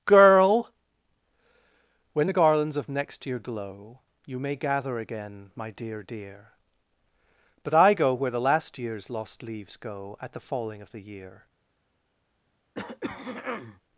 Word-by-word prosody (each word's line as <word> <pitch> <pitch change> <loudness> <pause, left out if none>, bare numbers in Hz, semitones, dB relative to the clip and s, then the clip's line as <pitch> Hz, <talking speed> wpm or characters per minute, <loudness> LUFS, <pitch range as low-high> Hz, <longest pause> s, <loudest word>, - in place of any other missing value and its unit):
Girl! 195 +2 +8 1.4
when 150 +3 +1
the 190 - -1
garlands 155 -4 +3
of 145 - -5
next 140 +1 -6
year 125 -2 -5
glow, 105 +1 -12 0.3
YOU 130 -2 -9
may 140 +1 -4
gather 140 -3 -3
again, 105 -3 -11
my 110 -1 -10
dear 110 -1 -10
dear 100 0 -14 1.1
But 150 - -5
I 195 +6 +8
go 145 -8 +2
where 130 0 -3
the 120 - -3
last 145 +5 0
year's 115 -5 -9
lost 110 -4 -9
leaves 110 -5 -12
go 100 -3 -12
At 130 - -12
the - - -12
falling 110 -6 -8
of 100 - -21
the 110 -4 -15
year." 95 -2 -17
120 Hz, 135 wpm, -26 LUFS, 105-145 Hz, 1.4 s, Girl